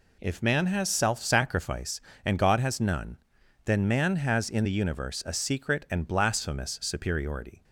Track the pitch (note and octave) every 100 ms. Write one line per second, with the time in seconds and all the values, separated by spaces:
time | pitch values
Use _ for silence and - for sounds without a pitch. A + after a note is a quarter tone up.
0 | _ _ F#2+ F2 A2+ C3+ F3+ G3+ F#3+ -
1 | A2 A#2 - A#2 C3 F#2 - B1 B1+ -
2 | - - - F#2+ F#2+ A2 C3 - A2 D2+
3 | A1 - _ _ _ _ - G#2 G2+ B2
4 | E3+ F#3 C3+ A2+ A2 A2 A2 G2 F#2+ C#2
5 | C2 - D#2+ D#2+ - C3+ - C#3+ - F2
6 | D#2+ F#2+ G#2+ G#2+ - C#2 C2+ - - F2
7 | F#2 D#2+ C#2+ C#2 B1 - _